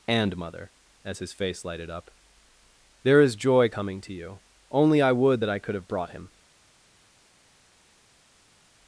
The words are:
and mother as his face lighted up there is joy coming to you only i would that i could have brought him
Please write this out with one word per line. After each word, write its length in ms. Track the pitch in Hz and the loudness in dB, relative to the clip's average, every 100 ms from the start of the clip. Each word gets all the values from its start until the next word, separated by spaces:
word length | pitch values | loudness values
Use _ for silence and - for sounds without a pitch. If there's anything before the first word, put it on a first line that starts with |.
| - | 0
and 280 | 117 104 | 0 0
mother 360 | 90 82 85 98 _ _ _ | -4 -12 -12 -18 _ _ _
as 140 | 101 92 | -12 -10
his 140 | 90 | -12
face 300 | - 95 87 | -6 -6 -6
lighted 280 | 90 85 82 | -10 -10 -12
up 180 | 85 - _ _ _ _ _ _ _ _ _ | -14 -16 _ _ _ _ _ _ _ _ _
there 180 | 131 147 | 4 6
is 140 | 143 | 6
joy 340 | 104 131 127 120 | 2 2 4 4
coming 340 | 107 98 95 | 0 -6 -8
to 120 | 98 | -12
you 280 | 92 85 98 _ _ _ | -14 -14 -16 _ _ _
only 320 | 139 156 151 | 2 4 4
i 80 | 135 | 4
would 300 | 123 135 127 | 4 2 2
that 100 | 107 | -2
i 100 | 101 | -4
could 160 | - | -6
have 140 | 101 87 | -8 -6
brought 220 | 98 85 | -6 -6
him 220 | - 90 _ _ _ _ _ _ _ _ _ _ _ _ _ _ _ _ _ _ _ _ _ _ _ _ _ | -12 -20 _ _ _ _ _ _ _ _ _ _ _ _ _ _ _ _ _ _ _ _ _ _ _ _ _